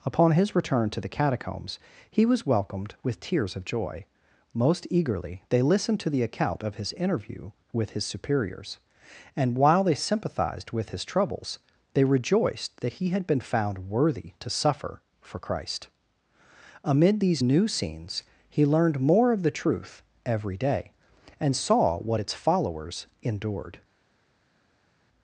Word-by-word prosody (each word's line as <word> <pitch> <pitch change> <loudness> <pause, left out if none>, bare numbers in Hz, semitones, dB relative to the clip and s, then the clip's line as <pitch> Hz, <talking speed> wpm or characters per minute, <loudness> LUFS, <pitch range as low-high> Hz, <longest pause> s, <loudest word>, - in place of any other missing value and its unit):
Upon 165 0 +5
his 190 +6 +3
return 130 -10 +2
to - - -5
the - - -7
Catacombs 95 - -2 0.3
he 220 0 +4
was 240 -1 +2
welcomed 100 +1 -1
with 125 -3 -3
tears 95 -4 -2
of 95 -1 -9
joy. - - -5 0.5
Most 160 +10 +2
eagerly 95 - -1
they 125 0 +4
listened 200 - +3
to - - -1
the 135 -5 +1
account 115 -1 -2
of 105 -2 -4
his 105 -3 -5
interview 165 - -4 0.2
with 110 -3 -2
his 105 -1 -3
superiors; 105 -2 -3 0.6
and 125 -3 +1
while 150 +8 +6
they 175 -4 +4
sympathized 160 - -2
with 115 -2 -4
his - - -6
troubles, - - -2 0.3
they 135 - +5
rejoiced 135 - +1
that 120 -1 -3
he 185 +9 -2
had 190 0 -2
been 150 -5 +2
found 105 -5 -3
worthy 145 +8 0
to - - -9
suffer - - -1 0.2
for - - -12
Christ. - - -5 1.0
Amid 170 +9 +5
these 175 -9 +2
new 145 - +5
scenes 85 - -4 0.3
he 150 - +4
learned 155 -1 +3
more 210 - +6
of 205 -5 -1
the 150 - +3
truth - - -3 0.2
every 105 -5 -2
day, 95 - -1 0.5
and 140 -4 +2
saw 215 - +3
what 110 -1 -1
its 105 - -3
followers 80 -3 -1 0.2
endured. 105 -2 -5
130 Hz, 150 wpm, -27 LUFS, 105-170 Hz, 1.0 s, while